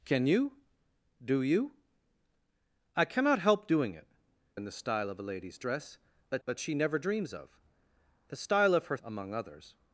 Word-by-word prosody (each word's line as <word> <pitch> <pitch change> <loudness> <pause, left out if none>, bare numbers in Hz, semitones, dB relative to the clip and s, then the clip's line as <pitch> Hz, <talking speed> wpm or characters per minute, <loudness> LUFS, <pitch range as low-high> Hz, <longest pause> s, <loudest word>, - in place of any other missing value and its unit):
"Can 135 -3 +2
you? 270 - +3 0.7
do 135 +2 +2
you?" 230 - +2 1.2
"I - - +5
cannot 275 +2 +3
help 210 0 +4
doing 145 - +2
it. 80 - -19 0.5
In 100 - -9
the 100 - -9
style 110 -4 -2
of 100 - -10
a - - -9
lady's 95 -3 -9
dress - - -5 0.3
that - - -3
that - - -4
she 155 - -3
never 155 +1 +1
dreams 205 +4 -2
of; - - -14 0.7
the - - -10
style 200 -3 +4
of 165 - +2
her 140 - -2
among 105 -3 -9
others." 75 -10 -9
140 Hz, 170 wpm, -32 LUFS, -, 1.2 s, I